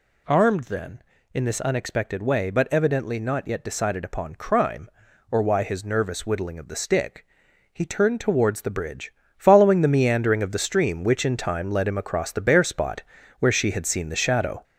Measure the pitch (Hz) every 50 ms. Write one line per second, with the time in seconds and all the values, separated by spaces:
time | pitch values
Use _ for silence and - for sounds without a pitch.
0 | _ _ _ _ _ - 143 170 208 233 220 170 123 - 101 92 80 - 110 -
1 | _ _ _ _ _ _ _ 131 127 117 113 - 135 135 131 123 - - _ 117
2 | 107 _ 101 95 104 123 139 113 95 95 95 123 127 - 156 156 156 151 143 -
3 | 78 104 120 113 110 123 139 135 - - 117 107 _ 107 - - 113 104 98 92
4 | - - - - 87 76 78 _ - - - 240 160 67 57 64 92 - _ _
5 | _ _ _ _ _ _ - 113 107 104 104 98 98 - 104 95 104 104 107 110
6 | 110 95 90 - - 107 107 98 92 87 82 82 73 - - - - - 190 170
7 | - - _ - _ _ _ _ _ _ _ _ _ _ _ - 170 - - -
8 | 202 220 240 226 - - 180 127 117 107 104 - - - 98 98 85 78 71 67
9 | - - _ _ _ _ _ _ - 190 196 202 208 196 190 180 160 143 143 135
10 | 127 120 117 117 117 113 110 107 104 95 98 101 - - - 190 170 107 85 82
11 | 87 110 127 - - 139 127 - - - 87 85 87 98 101 98 98 101 98 98
12 | - - - 82 85 - - 104 101 120 143 180 175 - - - 76 65 53 -
13 | - _ - - - - _ _ - 127 - - - 104 92 - 82 - - 92
14 | 82 78 80 - - - 127 120 98 73 52 - _ _ _